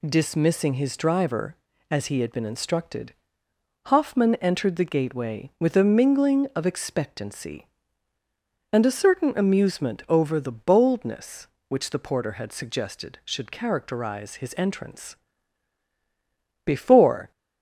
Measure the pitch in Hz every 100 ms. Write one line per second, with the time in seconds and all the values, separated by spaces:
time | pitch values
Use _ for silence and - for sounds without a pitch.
0 | 151 156 156 156 156 165 151 131 139 -
1 | 160 175 165 117 107 - _ _ _ 147
2 | - 135 117 120 107 - - 170 - 117
3 | 135 _ _ _ _ _ _ _ - 277
4 | 294 - 233 226 180 180 202 170 175 143
5 | 131 123 117 107 - _ 165 190 202 214
6 | 269 277 277 277 277 - 170 - - -
7 | 143 - 101 - 80 73 _ _ _ _
8 | _ _ _ _ _ _ _ 214 240 254
9 | 392 370 302 - 196 190 196 - 127 113
10 | - 165 151 156 135 113 - 202 254 247
11 | 117 110 - - - _ _ 135 - 143
12 | - 131 107 104 107 - 113 127 101 -
13 | - - - - 110 - 233 156 - 120
14 | 113 101 104 - 127 - 190 - - -
15 | - - _ _ _ _ _ _ _ _
16 | _ _ _ _ _ _ - 143 - 254
17 | 147 120 - _ _ _